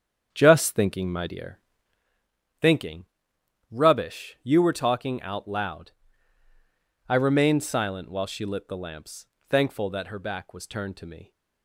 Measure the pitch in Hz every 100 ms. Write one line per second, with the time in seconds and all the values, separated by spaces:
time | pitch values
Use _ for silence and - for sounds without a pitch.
0 | _ _ _ - 143 160 - - 98 92
1 | 92 87 85 90 85 - _ _ _ _
2 | _ _ _ _ _ _ 160 156 87 82
3 | - _ _ _ _ _ _ 113 160 135
4 | 82 - - - 120 160 175 - 123 123
5 | 135 127 92 101 - 101 98 80 87 _
6 | _ _ _ _ _ - _ _ _ _
7 | - 127 135 143 147 151 - 123 101 95
8 | - 95 98 - 104 98 - 95 87 78
9 | - - - _ _ 139 139 - 98 95
10 | 90 107 101 95 - 92 - 107 98 92
11 | 85 82 - _ _ _